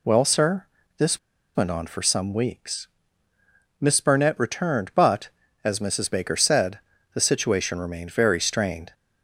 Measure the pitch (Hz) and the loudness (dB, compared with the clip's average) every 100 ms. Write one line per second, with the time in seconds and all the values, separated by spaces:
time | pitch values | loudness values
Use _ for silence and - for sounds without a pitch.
0 | - 113 139 - 156 190 _ _ _ _ | 4 4 4 2 2 0 _ _ _ _
1 | 156 - _ _ _ - 90 85 82 - | -2 -2 _ _ _ -4 -2 -4 -6 -4
2 | - 101 95 101 123 - - - - _ | -2 -2 -2 -2 -4 -6 -12 -12 -12 _
3 | _ _ _ _ _ _ _ _ 143 - | _ _ _ _ _ _ _ _ 0 2
4 | - 139 147 - 120 - 175 127 92 - | 2 4 2 0 -4 -2 -2 -2 0 2
5 | 156 101 - _ _ _ 107 101 101 - | 4 2 -8 _ _ _ -4 -4 -4 -4
6 | 104 98 90 82 - 143 92 101 _ _ | -4 -4 -4 -2 2 2 0 -6 _ _
7 | _ - - 139 - 95 - 90 87 85 | _ -4 0 0 0 0 -2 -6 -6 -8
8 | 87 - 117 85 - - 98 82 82 _ | -6 2 2 2 0 -2 -2 -4 -14 _
9 | _ _ | _ _